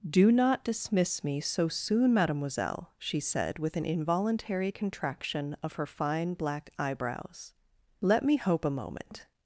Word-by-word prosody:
"Do 190 +8 +8
not 250 +2 +4
dismiss 205 -6 0
me 145 0 -2
so 170 +2 +1
soon, 230 +9 +3
mademoiselle!" 150 - 0
she 155 - -3
said 145 - -2
with 155 +2 -3
an 160 - -2
involuntary 190 +5 0
contraction 150 -7 -4
of 160 0 -6
her 150 - -3
fine 155 +4 -2
black 150 -3 -5
eyebrows. 135 -3 -5 0.5
"Let 215 +7 +4
me 295 +1 +5
hope 170 - 0
a 150 - +2
moment! 135 -2 -9
170 Hz, 145 wpm, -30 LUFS, 150-210 Hz, 0.5 s, Do